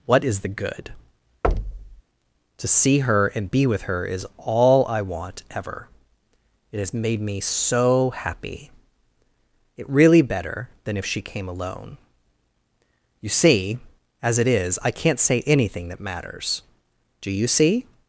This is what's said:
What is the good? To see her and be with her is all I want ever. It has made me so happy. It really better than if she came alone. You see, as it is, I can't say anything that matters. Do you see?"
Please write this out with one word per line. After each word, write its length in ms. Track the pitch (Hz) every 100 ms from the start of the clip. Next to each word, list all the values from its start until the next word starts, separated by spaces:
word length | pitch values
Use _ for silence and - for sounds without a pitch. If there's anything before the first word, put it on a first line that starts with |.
What 180 | - 131
is 160 | 139 101
the 80 | 98
good? 440 | 104 98 - - - - _ _ _ - - - - - - _ _ _ _ _ -
To 100 | -
see 320 | - 135 139
her 280 | 127 104 101
and 220 | 113 98
be 160 | 131 135
with 180 | 101
her 220 | - 90 95
is 200 | 95 104 -
all 480 | - 113 127 135 -
I 140 | 110
want 420 | 98 85 90 - -
ever. 380 | 107 - - - _ _ _ _ _ _ _ _
It 80 | 107
has 140 | 95
made 280 | 117 110 113
me 180 | 104 98
so 720 | - - - 120 123 131 131
happy. 580 | - - - - - - - _ _ _ _ _ _ _ _ _ -
It 120 | 127
really 320 | 139 160 165
better 480 | 123 95 80 - 127 -
than 140 | - 101
if 80 | -
she 160 | 110
came 260 | - 107 92
alone. 500 | 90 90 - - 139 _ _ _ _ _ _ _ _ _ _ _ _
You 80 | 107
see, 500 | - 170 110 95 120 - _ _ _
as 160 | 120 113
it 100 | 120
is, 300 | 117 90 92
I 80 | 127
can't 280 | - 165 127
say 220 | - 123 -
anything 420 | 147 107 - 87
that 120 | -
matters. 640 | 98 87 - - - - _ _ _ _ _ _
Do 100 | 98
you 160 | 98 120
see?" 380 | - 156 233 - _